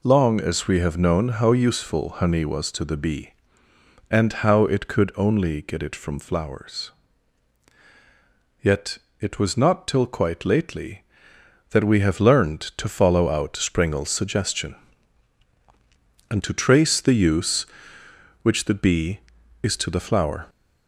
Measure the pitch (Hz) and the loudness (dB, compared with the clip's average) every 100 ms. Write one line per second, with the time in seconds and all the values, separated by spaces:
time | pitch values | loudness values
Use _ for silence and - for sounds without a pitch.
0 | 123 139 123 110 - 82 - 92 87 85 | 4 4 4 2 -2 -2 0 2 2 2
1 | 87 85 123 110 117 123 123 - - 80 | 2 2 0 0 2 4 2 -2 -6 -6
2 | - - 90 82 76 73 78 - 78 76 | -6 -2 0 0 -2 -4 -6 -8 -6 -4
3 | 82 69 - _ _ _ _ _ _ _ | -4 -6 -10 _ _ _ _ _ _ _
4 | _ 110 110 - 107 104 107 98 - - | _ 0 0 0 2 4 4 0 -2 0
5 | 98 - 101 110 85 76 - 76 76 - | 0 0 0 0 0 -4 -8 -8 -8 -10
6 | - 71 - 87 76 67 - - - _ | -10 -10 -6 -6 -6 -12 -14 -14 -14 _
7 | _ _ _ _ _ _ _ _ _ _ | _ _ _ _ _ _ _ _ _ _
8 | _ _ _ _ _ _ 101 101 - - | _ _ _ _ _ _ 0 0 -2 -16
9 | _ _ 104 - 101 - 147 180 - 131 | _ _ -10 -2 -2 2 0 0 -2 -2
10 | 123 - 85 85 92 135 - 82 80 95 | -2 -2 -2 -2 0 -2 -2 -12 -12 -16
11 | _ _ _ _ _ _ _ 110 107 107 | _ _ _ _ _ _ _ 0 4 2
12 | 101 - 101 139 80 78 - - - - | 2 4 4 4 2 -4 -12 -10 -10 2
13 | 95 87 85 76 69 - - - 85 71 | 4 4 2 -2 -4 -8 -6 -2 -2 -2
14 | 73 - 98 104 95 - 71 64 _ _ | -6 -6 -4 -4 -4 -8 -10 -14 _ _
15 | _ _ _ _ _ _ _ _ _ _ | _ _ _ _ _ _ _ _ _ _
16 | _ _ _ 107 - - - 135 160 - | _ _ _ -4 -4 -2 4 6 4 2
17 | - 120 85 80 - - - - - - | 2 4 4 2 -2 -6 -8 -18 -20 -20
18 | - - _ _ 117 107 - 101 101 85 | -20 -20 _ _ -2 0 -4 0 2 2
19 | 80 104 _ _ _ _ 107 - - 90 | -2 -8 _ _ _ _ -6 -4 -4 -6
20 | - 107 78 - - _ _ _ | -2 -2 0 -6 -14 _ _ _